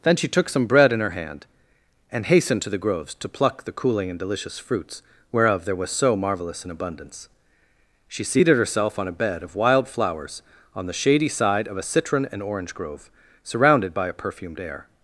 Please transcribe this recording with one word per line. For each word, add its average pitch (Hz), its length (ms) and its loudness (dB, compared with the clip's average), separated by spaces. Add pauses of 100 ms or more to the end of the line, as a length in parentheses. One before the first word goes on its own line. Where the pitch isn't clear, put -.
Then 170 120 6
she 160 140 0
took 175 200 2
some 127 180 2
bread 131 260 8
in 113 80 0
her 104 100 0
hand, 80 360 -10 (680)
and 113 140 -4
hastened 139 360 4
to - 80 -6
the 98 80 -2
groves 90 380 -4
to - 120 -10
pluck - 380 -2
the - 60 -8
cooling 104 380 -2
and 87 80 -8
delicious 95 400 -6
fruits - 440 -6 (300)
whereof 110 320 2
there 95 120 -2
was 90 160 -6
so 123 240 2
marvelous 95 480 -4
an 92 80 -10
abundance. 80 560 -12 (800)
She - 160 -8
seated 135 320 4
herself 107 420 -2
on 98 80 -4
a 90 120 -8
bed 90 260 -4
of 85 100 -16
wild 123 340 2
flowers 82 540 -4 (320)
on 92 140 -6
the 87 60 -6
shady 147 340 4
side 104 400 0
of 98 100 -6
a 92 60 -6
citron 143 480 0
and 101 100 -8
orange 98 320 -6
grove, 76 360 -10 (340)
surrounded 120 500 4
by 95 140 -2
a 87 60 -8
perfumed 90 460 -10
air. 78 300 -12 (140)